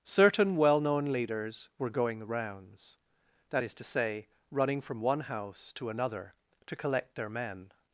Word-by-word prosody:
Certain 200 -1 +7
well 150 -1 +7
known 145 -1 +1
leaders 110 -4 -3
were 130 -4 -3
going 115 -1 0
the 110 - -11
rounds, 105 -5 -7 0.5
that - - +2
is - - -5
to - - -12
say, 105 -2 -1 0.2
running 140 0 +1
from 135 -4 -8
one 135 +5 +2
house 105 -8 -8
to 120 - -5
another, 125 +4 -4 0.3
to - - -7
collect - - -2
their 105 - -5
men. 105 -5 -7
120 Hz, 165 wpm, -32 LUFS, 110-140 Hz, 0.5 s, Certain